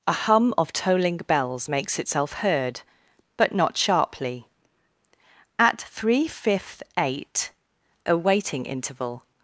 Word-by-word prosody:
A -, -, +4 dB
hum 225 Hz, +2 st, +4 dB
of 165 Hz, -1 st, +1 dB
tolling 180 Hz, -2 st, +2 dB
bells 135 Hz, -7 st, -1 dB
makes 140 Hz, -2 st, -2 dB
itself 145 Hz, -1 st, -1 dB
heard, 130 Hz, -, -1 dB, 0.6 s
but -, -, +3 dB
not -, -, +1 dB
sharply. 125 Hz, -2 st, +1 dB, 1.1 s
At -, -, +5 dB
three 240 Hz, +8 st, 0 dB
fifth 205 Hz, -10 st, -3 dB, 0.2 s
eight 135 Hz, +1 st, -1 dB, 0.5 s
a 170 Hz, -, +4 dB
waiting 185 Hz, -7 st, +1 dB
interval. 130 Hz, -2 st, -6 dB
150 Hz, 115 wpm, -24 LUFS, 130-195 Hz, 1.1 s, At